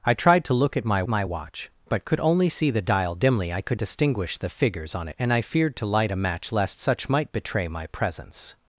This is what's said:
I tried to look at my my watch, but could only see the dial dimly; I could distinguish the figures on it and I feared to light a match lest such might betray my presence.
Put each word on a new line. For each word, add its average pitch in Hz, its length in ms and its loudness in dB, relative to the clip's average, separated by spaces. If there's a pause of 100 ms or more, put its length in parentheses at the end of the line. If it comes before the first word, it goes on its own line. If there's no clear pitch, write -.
I 123 120 4
tried 175 300 6
to 127 100 0
look 131 200 2
at 117 80 0
my 101 220 0
my 107 180 0
watch, 82 480 -8 (160)
but 110 160 -2
could - 160 0
only 175 280 2
see 156 220 2
the 110 100 0
dial 90 360 2
dimly; 98 360 2
I 90 80 -2
could 104 200 -4
distinguish 104 600 0
the 92 120 -4
figures 90 440 -2
on 82 160 -6
it - 120 -10
and 123 140 2
I 117 80 2
feared 160 360 0
to - 100 -4
light 104 240 2
a 95 60 -2
match 92 340 -2
lest 101 300 0
such - 280 0
might 143 220 0
betray 98 380 -2
my 80 180 -6
presence. - 720 -6 (220)